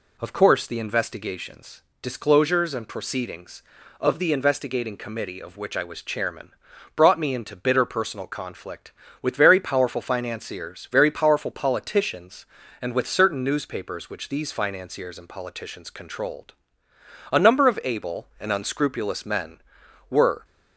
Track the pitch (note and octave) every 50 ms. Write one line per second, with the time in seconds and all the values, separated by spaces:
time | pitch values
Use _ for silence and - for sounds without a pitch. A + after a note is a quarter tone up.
0 | _ _ _ _ - - - - F#3+ F#3+ C#3 - - - B2+ A#2 A2 G#2 G2+ A#2
1 | A2 - - G#2 G2+ G2+ F#2 F2 - - - - - - - - _ _ _ _
2 | - B2+ - - - D3 D3 D3 D#3 C#3+ F3+ F3 F3 E3 C#3+ A#2+ A2 - - A#2
3 | - - - C3 B2 G2+ E2+ E2+ F2+ - - - _ _ _ - - - - _
4 | - D3 - D#3+ F#3 E3 D3+ C3+ B2+ C#3+ C#3 - - B2 C3 B2 A#2+ A2+ G#2 -
5 | - - A2 A2+ G#2 F#2 F2+ F#2 - F2 F2+ G2+ G2+ G2+ - F#2+ F2 F2 E2+ -
6 | - - - A#2+ G2 F2+ E2 - - - _ _ _ _ - - - - _ -
7 | D#3 F3 F#3 E3 D#3+ C#3+ C3 A#2+ A2 - G2 F2+ _ B2+ B2+ C3 B2 - - A#2
8 | A2 - - G#2 F#2+ _ - - F#2+ F2+ F2+ - - G2 F2 - _ - _ _
9 | - - - _ - B2+ B2+ C#3 D3 E3 F#3 F#3 F#3 - C#3 C3 B2+ A#2+ - B2
10 | - - B2+ B2 A#2+ A#2+ A#2 A2 - - G#2+ F#2 E2+ E2+ F#2 - - - - C3
11 | D3 D3+ D3+ - D#3 D#3 D3+ D3 - A#2+ - - - C3+ B2+ A2+ - - - G#3
12 | F#3+ - - F2+ F2 F#2 - - - _ _ - - - - _ - B2 A2+ B2
13 | A#2+ - - - F#3+ F#3+ D#3+ C3+ B2+ C3+ C#3+ D3 - - - G2 F#2 - F2+ E2+
14 | - - G2 - - - C#3 D3 D#3 - - - G#2 G2+ G2 F#2 F#2 F2+ - -
15 | F2+ F2+ E2+ F2+ F2 E2+ - G2 F2+ F2+ _ - G2+ - - F2+ E2+ - _ -
16 | F#2 E2+ - - G#2+ F#2 D2+ C#2+ _ - _ _ _ _ _ _ _ _ _ _
17 | _ - - - - - - C#3+ F3+ G#3+ B3+ C4+ C#4 B3+ G#3 - - C3 A#2+ G#2+
18 | F#2+ F2 E2+ G#2 - _ _ - - G#2+ G#2 G2+ G2+ - - - D3 C3+ B2+ A#2+
19 | G#2+ G2+ F#2 - - G#2 G#2 G2 E2 D#2+ E2 _ _ _ _ - - - _ _
20 | _ _ B2+ D3 C#3 G#2 D#2+ - - _ _ _ _ _ _